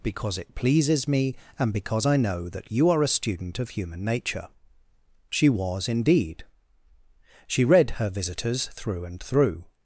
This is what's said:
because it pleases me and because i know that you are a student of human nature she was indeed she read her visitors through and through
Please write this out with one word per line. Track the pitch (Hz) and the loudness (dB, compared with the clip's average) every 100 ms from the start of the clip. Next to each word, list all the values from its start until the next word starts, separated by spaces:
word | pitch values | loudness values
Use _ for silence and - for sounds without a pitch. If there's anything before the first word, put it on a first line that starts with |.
because | 117 - 110 95 | -4 -4 -6 -6
it | - | -8
pleases | - 123 156 143 151 135 | -2 2 4 4 0 0
me | 139 135 - - - | 0 0 -4 -18 -4
and | 120 | -2
because | 101 - 110 | -2 -2 0
i | 110 143 | 2 2
know | 110 87 87 | 2 -2 -6
that | 87 - | -10 -4
you | 110 170 | 2 4
are | 160 | 4
a | 147 | 2
student | - 120 90 90 101 | 0 -2 -4 -6 -6
of | 123 | -6
human | - 87 85 | -6 -6 -4
nature | 104 117 - 90 95 _ - - _ _ _ _ _ | -2 -2 -4 -8 -12 _ -20 -20 _ _ _ _ _
she | - 147 | 2 2
was | 110 92 95 107 | 4 -2 -2 -2
indeed | 117 117 175 85 - - _ _ _ _ - _ _ _ - - | 0 2 2 2 -8 -18 _ _ _ _ -20 _ _ _ -20 -6
she | - | 0
read | 123 180 143 | 6 6 6
her | - 107 | 0 -2
visitors | 98 90 90 117 127 - | -2 -6 -4 -4 -4 -6
through | - - 90 | -8 -6 -6
and | 87 87 | -8 -12
through | - 135 131 85 87 _ | -2 2 2 0 -14 _